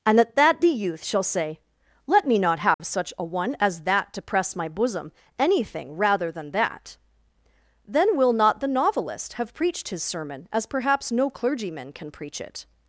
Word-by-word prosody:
and 215 +1 +6
at 230 0 +3
that 305 +3 +6
the 345 - +7
youth 195 - -1
shall 200 -2 0
say: 165 -5 -2 0.5
"Let 415 0 +5
me 235 -6 +3
not 165 -4 +2
have 160 - +2
such 180 0 -3
a 180 - -5
one 180 +10 -3
as 195 -5 +1
that 195 +4 +1
to 195 - -8
press 190 -2 -1
my 170 -3 -4
bosom, 175 -3 -3 0.3
anything 255 - 0
rather 200 -5 +2
than 155 -3 -11
that!" - - -2 0.9
then 345 - +3
will 255 -3 +4
not 215 -1 +4
the 275 - -2
novelist 275 +10 -1
have 240 -1 -6
preached 345 +2 -2
his 180 -5 -5
sermon 155 -2 -6
as 225 0 -1
perhaps 275 -1 0
no 265 +4 +1
clergyman 205 - -5
can 150 0 -13
preach 145 -1 -10
it? - - -11
205 Hz, 185 wpm, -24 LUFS, 170-260 Hz, 0.9 s, the